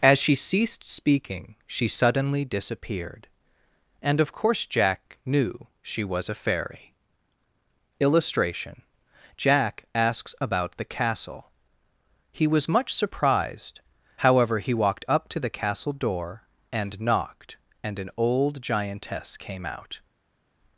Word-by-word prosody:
As 135 +1 +10
she 140 +1 +5
ceased 195 - +2
speaking 110 -8 +1
she 120 - 0
suddenly 135 +5 +4
disappeared, 100 -8 -6 0.7
and 145 +2 +1
of 155 -1 +3
course 225 0 +1
Jack 95 -1 0
knew 135 -1 -1 0.2
she 110 - -4
was 90 -2 -4
a - - -3
fairy. - - -4 1.0
Illustration: 140 - +1 0.5
JACK 140 -5 +2
ASKS 115 0 0
ABOUT 90 -1 -2
THE - - -6
CASTLE. - - -3 0.8
He 155 - +1
was 155 0 +3
much 235 +8 +3
surprised; 210 -2 0 0.4
however, 120 -4 +4
he 125 - -2
walked 100 -4 0
up - - +1
to - - -3
the - - -2
castle 105 +8 -3
door 100 -6 -5 0.3
and 100 -3 -4
knocked, 115 +1 -2 0.3
and 105 -2 -6
an 95 -1 -7
old 135 +5 +1
giantess 105 -4 -4
came 95 -3 -10
out. - - -9
120 Hz, 120 wpm, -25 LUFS, 100-140 Hz, 1.0 s, As